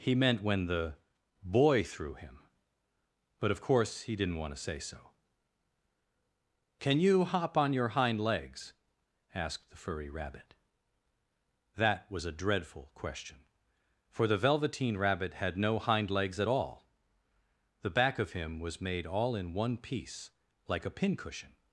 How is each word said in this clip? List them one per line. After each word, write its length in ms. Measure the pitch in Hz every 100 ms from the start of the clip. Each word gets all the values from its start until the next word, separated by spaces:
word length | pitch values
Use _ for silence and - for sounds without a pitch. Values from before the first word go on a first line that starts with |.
He 140 | -
meant 260 | 127 131 117
when 240 | 104 98
the 300 | 87 87 82 73 _ _ _ _
Boy 400 | 92 104 151 123
threw 320 | 82 - 76
him, 240 | 67 76 - _ _ _ _ _ _ _ _ _ _
but 120 | 107
of 100 | 98
course 480 | - 127 107 - -
he 60 |
didn't 240 | 104 92 82
want 120 | 78
to 100 | 69
say 180 | - 76
so. 320 | - - - _ _ _ _ _ _ _ _ _ _ _ _ _ _ _ _ _
"Can 200 | 139 139
you 240 | 190 190
hop 320 | 180 185 170
on 160 | 156 143
your 180 | 131 117
hind 300 | 139 123 107
legs?" 540 | 110 95 67 - - _ _ _ _ _ _
asked 340 | 92 80 - _
the 60 |
furry 340 | - - 78 73
rabbit. 460 | 76 73 69 - - _ _ _ _ _ _ _ _ _ _ _
That 340 | - 110 95 -
was 160 | 95
a 160 | 82 76
dreadful 480 | 95 98 85 - 69
question, 500 | - 82 - - - _ _ _ _ _ _ _
for 160 | -
the 140 | 113 104
Velveteen 580 | 123 151 147 - 127 98
Rabbit 380 | 98 92 92
had 200 | - 92
no 220 | 90 107 110
hind 320 | - 110 101
legs 300 | 98 98 92
at 100 | 104
all! 400 | 131 73 - _ _ _ _ _ _ _ _ _ _
The 120 | 104
back 260 | 85 135 135
of 120 | 104
him 300 | 92 80 80
was 260 | 82 - 95
made 180 | 90
all 300 | 80 98 123
in 180 | 110 90
one 240 | 87 117 117
piece, 540 | - 131 - - - _ _ _
like 200 | - 87
a 60 | 98
pincushion. 680 | - 196 170 - - - _ _